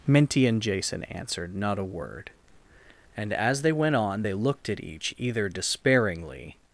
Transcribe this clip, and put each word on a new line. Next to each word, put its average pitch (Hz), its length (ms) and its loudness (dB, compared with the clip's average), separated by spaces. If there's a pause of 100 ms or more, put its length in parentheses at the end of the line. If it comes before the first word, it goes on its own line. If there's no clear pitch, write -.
Minty 139 380 6
and 113 160 2
Jason 98 500 -2
answered - 440 -8
not 101 240 -2
a 98 40 -4
word, 82 480 -10 (840)
and 104 180 -4
as 131 280 0
they 160 100 2
went 156 240 2
on 107 280 2
they 104 120 0
looked 117 360 -2
at 98 140 -4
each - 340 -8
either 113 320 -2
despairingly. 90 1080 0 (140)